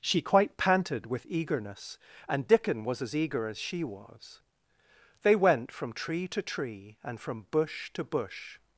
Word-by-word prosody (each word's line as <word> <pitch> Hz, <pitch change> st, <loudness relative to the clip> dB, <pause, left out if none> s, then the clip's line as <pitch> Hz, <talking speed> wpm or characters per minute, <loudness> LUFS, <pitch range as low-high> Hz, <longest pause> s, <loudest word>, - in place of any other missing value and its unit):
She 175 Hz, -4 st, +2 dB
quite 195 Hz, +1 st, +5 dB
panted 185 Hz, -6 st, +2 dB
with 125 Hz, +1 st, -5 dB
eagerness, 150 Hz, -, -4 dB, 0.3 s
and 140 Hz, +4 st, -2 dB
Dickon 215 Hz, -, +4 dB
was 125 Hz, -1 st, -3 dB
as 130 Hz, -, -5 dB
eager 150 Hz, -8 st, -1 dB
as 110 Hz, -, -10 dB
she 175 Hz, -2 st, -4 dB
was. 100 Hz, -9 st, -12 dB, 0.8 s
They 210 Hz, 0 st, +8 dB
went 175 Hz, -, +4 dB
from -, -, -7 dB
tree 165 Hz, +9 st, -4 dB
to 205 Hz, -, -2 dB
tree 105 Hz, -, -7 dB
and 120 Hz, -2 st, -8 dB
from 110 Hz, -5 st, -8 dB
bush 155 Hz, 0 st, -1 dB
to -, -, -4 dB
bush. -, -, -6 dB
145 Hz, 165 wpm, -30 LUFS, 115-175 Hz, 0.8 s, They